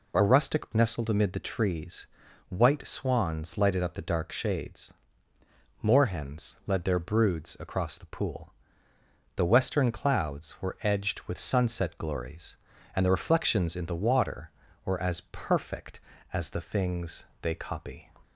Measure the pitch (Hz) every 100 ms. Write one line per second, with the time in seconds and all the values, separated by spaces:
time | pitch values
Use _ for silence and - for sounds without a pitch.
0 | _ 92 101 135 - - - 110 117 -
1 | 113 104 101 95 - - 107 82 85 -
2 | - _ - - _ 92 123 147 - -
3 | 131 127 87 80 78 - 101 92 87 -
4 | 82 82 80 - 107 90 - - - -
5 | _ _ _ _ _ _ _ _ 107 127
6 | 123 87 69 76 - - - 95 92 90
7 | 82 110 110 82 76 - 82 95 82 -
8 | - - 98 71 80 _ _ _ _ _
9 | _ _ _ - 87 120 - 151 127 -
10 | 143 120 78 71 - - 95 - 104 104
11 | 98 - - 90 - 127 123 - 87 -
12 | 78 69 64 73 - - _ - - -
13 | 92 92 - 165 - 101 85 90 82 85
14 | 107 131 104 - 80 _ _ _ - 95
15 | 90 87 _ - - 175 - - - -
16 | - - - 90 82 90 - 104 92 87
17 | 85 - - _ 82 80 - 78 - 65
18 | - - _